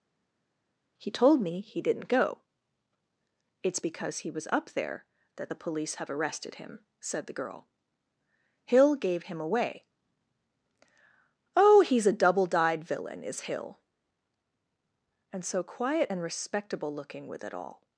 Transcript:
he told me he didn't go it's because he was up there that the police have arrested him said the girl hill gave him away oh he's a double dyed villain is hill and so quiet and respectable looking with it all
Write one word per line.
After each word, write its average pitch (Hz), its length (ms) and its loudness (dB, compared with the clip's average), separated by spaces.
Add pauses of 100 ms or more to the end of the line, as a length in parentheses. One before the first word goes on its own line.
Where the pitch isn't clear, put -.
(960)
he - 120 -6
told 269 300 6
me 175 200 -2
he - 200 -8
didn't - 280 -2
go 247 320 0 (1200)
it's 180 160 -4
because 160 420 -6
he 160 120 -8
was 151 200 -10
up 311 200 -2
there - 360 -8 (300)
that - 140 -10
the 160 80 -8
police 156 400 -6
have 160 140 -10
arrested - 460 -6
him 143 280 -16 (160)
said - 260 -8
the - 80 -14
girl 123 340 -10 (960)
hill 277 320 6
gave 180 280 -2
him 165 160 -10
away 165 460 -2 (1700)
oh 415 260 10
he's 233 240 4
a 196 60 6
double 185 340 4
dyed 165 380 0
villain 90 400 -8
is - 180 -8
hill - 360 -8 (1500)
and 185 120 -8
so 180 200 -2
quiet 285 460 -2
and 185 120 -4
respectable 165 720 -6
looking 143 340 -12
with - 160 -12
it 104 100 -10
all 90 300 -12 (140)